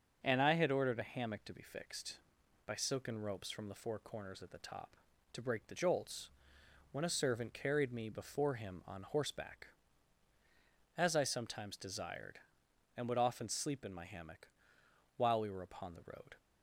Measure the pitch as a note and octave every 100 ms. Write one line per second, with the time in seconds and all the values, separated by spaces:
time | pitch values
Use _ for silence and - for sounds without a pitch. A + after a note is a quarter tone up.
0 | _ _ C3 C3 C#3+ E3 D#3 C3+ C3 A2+
1 | A2 C3+ A#2 G#2 - F#2 - - - -
2 | - - _ _ _ _ - G#2+ - C3+
3 | - A2+ G#2 F#2+ - - G#2 F#2+ A#2 G#2+
4 | - A2+ F#2+ F#2+ F2 - - - - -
5 | _ _ _ - B2 A2+ - G2+ F3 A#2+
6 | - - - - - - - - - C#3
7 | F3 - C3+ A#2 A2+ - C#3 D3 C3+ A#2+
8 | A2 G2+ - - C#3+ A#2+ G#2+ F2+ - F#2+
9 | F#2+ D3 C#3 - - - - _ _ _
10 | _ _ _ _ _ _ _ _ _ -
11 | F3 D#3 C3 B2+ A2+ - G#2 - G2 G2
12 | F2 - G1+ - - _ _ _ _ -
13 | A#2+ A#2+ B2 - A2 - - C#3 G#2 F2+
14 | E2+ F#2+ D#2+ D#2+ - _ _ _ _ _
15 | _ - A#2+ A2+ G#2+ F#2+ F2+ - F#2 E2+
16 | - - - - _ _